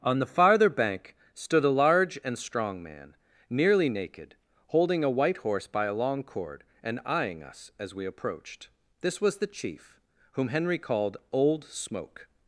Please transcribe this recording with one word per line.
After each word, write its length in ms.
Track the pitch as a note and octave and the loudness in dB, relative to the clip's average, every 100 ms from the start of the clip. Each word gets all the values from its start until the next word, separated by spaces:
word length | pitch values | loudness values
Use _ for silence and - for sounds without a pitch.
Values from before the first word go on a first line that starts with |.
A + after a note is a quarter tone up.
On 140 | B2+ C3 | 2 0
the 80 | |
farther 440 | C3 - F3+ G#3+ G#3+ | 0 4 6 8 4
bank 460 | B2+ A2 F#2+ - _ _ | 4 -2 -2 -12 _ _
stood 280 | - - D#3+ | -18 2 4
a 60 | C#3 | 4
large 500 | C3+ D3 F3 F#3 - | 4 6 6 2 -4
and 160 | C3 A#2+ | -8 -8
strong 420 | - A#2+ G#2+ F#2 | -6 -4 -4 -6
man, 360 | E2 D2 C#2+ _ _ _ _ | -12 -16 -20 _ _ _ _
nearly 400 | B2 F3+ G3+ D#3 | 0 4 4 2
naked, 480 | G#2 F2+ - D2+ _ _ _ _ | -2 -6 -12 -20 _ _ _ _
holding 360 | D#3 F3 F3 | 2 2 2
a 60 | C#3+ | 2
white 300 | B2+ D#3 F#3 | 2 0 0
horse 280 | A2 G2 - | -2 -2 -2
by 200 | G#2 G#2 | -2 -2
a 60 | |
long 300 | G#2 B2+ C#3 | -2 -2 -4
cord, 400 | C3 G#2+ E2 C#2+ _ _ | -6 -8 -8 -12 _ _
and 200 | A2+ F2 | -8 -8
eyeing 380 | - E3 A#2+ D#2+ | -4 -4 -4 -8
us 300 | C#2+ - - - | -14 -18 -20 -12
as 140 | G2+ | -10
we 120 | F#2+ | -6
approached. 640 | F#2+ - A#2+ D#2+ - - - _ _ _ | -8 -6 -6 -6 -14 -20 -20 _ _ _
This 200 | F3+ - | -6 0
was 180 | G#3 - | -2 -2
the 80 | G3+ | -8
chief, 520 | - - D#2 - _ _ _ _ | -6 -10 -10 -20 _ _ _ _
whom 160 | - C3 | -4 -2
Henry 300 | D3+ F3 F3 | -2 -2 -4
called 380 | - A2+ G#2 G2 _ | -2 0 0 -4 _
"Old 320 | C3 C#3+ D#3 | 2 2 2
Smoke." 640 | - - - G2 D2 - - _ | -6 -12 -8 -8 -10 -18 -20 _